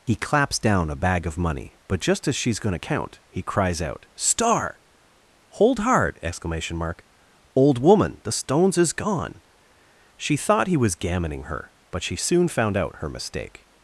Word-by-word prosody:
He 115 - +1
claps 140 +6 +1
down 95 -8 +1
a 75 - -6
bag 90 +4 0
of 85 - -7
money, 85 -4 -5
but 95 - -2
just 190 +1 0
as 145 - +1
she's 115 -6 -1
going 105 - -3
to 85 - -6
count, - - -5
he - - -8
cries 90 -4 -1
out, 80 -6 -8
star - - +2 0.8
Hold 225 +4 +4
hard 250 +4 +2
exclamation 85 0 -6
mark 85 0 -7 0.5
old 135 0 +6
woman, 185 - +5
the 105 - -6
stones 170 - +2
is 175 -5 +5
gone!' - - -4 0.7
She 150 - 0
thought 210 +6 +2
he 180 - +2
was 115 - +2
gammoning 85 -6 -5
her, - - -10 0.2
but - - -6
she - - -3
soon 175 - +3
found 110 -9 -1
out - - -3
her - - -8
mistake. - - -10
105 Hz, 180 wpm, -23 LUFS, -, 0.8 s, old